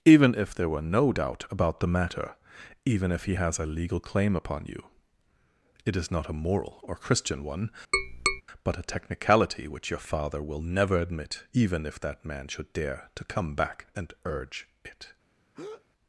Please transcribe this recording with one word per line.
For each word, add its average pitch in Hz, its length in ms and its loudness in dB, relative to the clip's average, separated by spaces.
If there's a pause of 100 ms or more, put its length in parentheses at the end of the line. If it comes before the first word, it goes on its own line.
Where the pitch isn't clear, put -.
"Even 147 280 12
if 101 220 -4
there 85 140 0
were 76 120 -2
no 101 320 2
doubt 69 400 -4
about 87 300 0
the 90 60 2
matter 87 500 -2 (480)
even 95 260 2
if 87 140 -2
he 95 100 0
has 87 260 0
a 82 80 -4
legal 85 340 -2
claim 101 360 2
upon 80 320 -4
you - 220 -12 (1000)
it 98 100 0
is 87 140 -2
not 80 200 -2
a 78 100 -4
moral 90 420 -2
or - 140 -8
Christian - 480 -2
one, 82 260 -6 (960)
but 90 140 -2
a 80 40 -12
technicality - 840 0
which - 220 -10
your 82 80 -4
father 73 420 -4
will 76 220 -6
never 92 340 2
admit, 85 560 -4
even 90 320 2
if - 160 -8
that - 240 -8
man 69 240 -10
should - 240 -12
dare 71 440 -6
to - 80 -12
come 78 300 -4
back - 400 -4
and 87 200 -10 (100)
urge 69 420 -8 (160)
it." - 300 -18 (960)